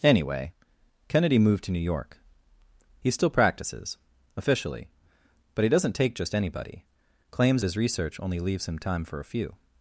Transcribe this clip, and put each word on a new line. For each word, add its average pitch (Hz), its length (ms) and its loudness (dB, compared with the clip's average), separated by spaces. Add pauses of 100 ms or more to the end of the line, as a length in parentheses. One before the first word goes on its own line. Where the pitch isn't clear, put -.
Anyway, 71 480 2 (560)
Kennedy 156 300 2
moved 107 280 4
to 98 60 -6
New 87 80 -2
York. 85 400 -4 (800)
He 127 120 0
still 170 180 0
practices, - 680 0 (380)
officially, 90 520 -2 (680)
but 110 80 2
he 113 60 4
doesn't 151 240 2
take 131 220 0
just - 180 -6
anybody; 90 520 -4 (440)
claims 127 340 2
his 90 140 -2
research 101 420 -2
only 90 200 -4
leaves 92 280 -2
him 82 100 -6
time 87 260 -4
for 76 160 -8
a 71 40 -10
few." 113 320 -6 (240)